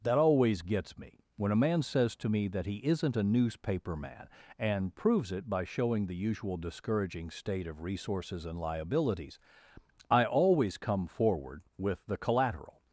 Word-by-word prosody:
That 120 Hz, +2 st, +3 dB
always 130 Hz, -, +6 dB
gets 95 Hz, +2 st, -3 dB
me. -, -, -17 dB, 0.2 s
When 100 Hz, -1 st, 0 dB
a -, -, +3 dB
man 155 Hz, +9 st, +4 dB
says 125 Hz, -6 st, +1 dB
to 115 Hz, -, -3 dB
me 105 Hz, -1 st, +1 dB
that 95 Hz, -1 st, -4 dB
he 100 Hz, 0 st, -4 dB
isn't 155 Hz, -5 st, +2 dB
a 105 Hz, -, +2 dB
newspaper 105 Hz, -5 st, 0 dB
man, 70 Hz, -4 st, -11 dB, 0.3 s
and 100 Hz, -4 st, -1 dB
proves 215 Hz, -, +2 dB
it 95 Hz, +1 st, -6 dB
by 95 Hz, -1 st, 0 dB
showing 115 Hz, +1 st, 0 dB
the 90 Hz, -1 st, -7 dB
usual 100 Hz, -1 st, -3 dB
discouraging 85 Hz, 0 st, -4 dB
state 95 Hz, 0 st, -5 dB
of 80 Hz, -1 st, -11 dB
resources 90 Hz, -1 st, -5 dB
and 85 Hz, +1 st, -7 dB
liabilities, 80 Hz, -, -2 dB, 0.7 s
I 120 Hz, 0 st, +7 dB
always 150 Hz, -, +4 dB
come 100 Hz, -6 st, -2 dB
forward 80 Hz, -, -1 dB, 0.2 s
with 95 Hz, -2 st, -3 dB
the -, -, -3 dB
collateral. -, -, 0 dB
100 Hz, 165 wpm, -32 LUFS, 90-115 Hz, 0.7 s, I